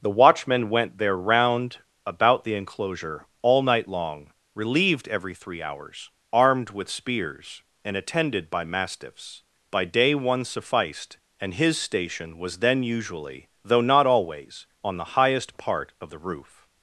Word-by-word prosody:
The - - -2
watchmen 120 +2 +6
went 115 0 0
their 100 -3 +1
round 120 +5 +2 0.3
about 115 +8 +4
the 110 -1 -3
enclosure 95 -2 -8 0.2
all 125 +3 +6
night 120 -5 +2
long, 80 -5 -7 0.2
relieved 135 - +1
every 90 -1 -5
three 85 -3 -12
hours, - - -11 0.2
armed 125 -1 +4
with 100 -1 -9
spears, 125 -2 -6 0.2
and 100 -1 -5
attended 140 - -2
by 85 - -3
mastiffs. 95 +3 -7 0.3
By 90 - -1
day 120 +11 +4
one 125 -2 -1
sufficed, 120 - -3 0.2
and 95 -2 -7
his 160 - +2
station 85 - -5
was 90 0 -8
then 125 +4 +3
usually 110 - -7
(though 120 0 +4
not 135 +3 +6
always) 120 -9 -1 0.2
on 100 -3 -4
the 85 - -10
highest 130 -1 +2
part - - -5
of - - -15
the - - -15
roof. 85 -4 -12
115 Hz, 150 wpm, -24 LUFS, 90-125 Hz, 0.3 s, watchmen